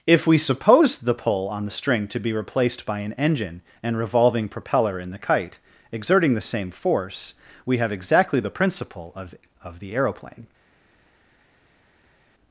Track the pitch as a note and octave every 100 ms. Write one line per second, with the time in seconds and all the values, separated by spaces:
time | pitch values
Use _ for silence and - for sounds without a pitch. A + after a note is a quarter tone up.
0 | - E3 - D#3+ - B2+ - C4 D4 -
1 | B2 A#2 - G2 F#2+ G#2 G#2 - - A#2
2 | G2+ A#2 A2 A2 G#2 C3+ B2 - - G#2
3 | G#2 G#2+ D3+ D3 F#2+ F2 _ _ A#2 A2+
4 | A2+ A#2 A#2+ A2+ G#2+ - - C3+ A2 F#2
5 | F2+ F#2+ - C#3+ F2 - _ _ _ A#2
6 | G#2 F#3+ E3 A2+ - G#2+ F#2 - F#3 B2+
7 | F#2+ - - - - - - B2 A2+ G2+
8 | - E3 F#3 C3+ G2+ - F#3+ - - F#2+
9 | E2+ F#2+ F#2 - _ _ - E2+ G2 A2+
10 | B2 - - - A#2 _ _ _ _ _
11 | _ _ _ _ _ _ _ _ _ _
12 | _ _ _ _ _